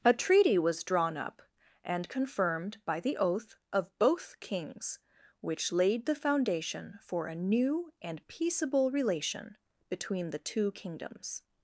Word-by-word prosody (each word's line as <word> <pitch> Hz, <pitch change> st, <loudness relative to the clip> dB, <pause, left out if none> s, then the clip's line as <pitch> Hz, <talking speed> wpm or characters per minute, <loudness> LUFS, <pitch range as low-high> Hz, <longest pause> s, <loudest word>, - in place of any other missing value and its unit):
A 240 Hz, -, +9 dB
treaty 370 Hz, -, +6 dB
was 165 Hz, -1 st, +2 dB
drawn 165 Hz, -3 st, +2 dB
up 140 Hz, -, -7 dB, 0.4 s
and 175 Hz, 0 st, -3 dB
confirmed 205 Hz, -7 st, -1 dB
by 165 Hz, 0 st, -1 dB
the 270 Hz, -, -1 dB
oath 200 Hz, +5 st, 0 dB, 0.2 s
of 190 Hz, -1 st, -1 dB
both 300 Hz, +11 st, +3 dB
kings, -, -, -3 dB, 0.4 s
which 160 Hz, +2 st, -2 dB
laid 200 Hz, +7 st, +3 dB
the 305 Hz, -, +2 dB
foundation 250 Hz, -, 0 dB
for 170 Hz, -3 st, -4 dB
a 160 Hz, -, -7 dB
new 255 Hz, -, +1 dB
and 165 Hz, -2 st, -9 dB
peaceable 310 Hz, -6 st, +2 dB
relation 215 Hz, -, -1 dB, 0.3 s
between 180 Hz, -1 st, -3 dB
the 150 Hz, -, -5 dB
two 205 Hz, -2 st, -1 dB
kingdoms. 180 Hz, -5 st, -7 dB
200 Hz, 140 wpm, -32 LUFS, 170-265 Hz, 0.4 s, A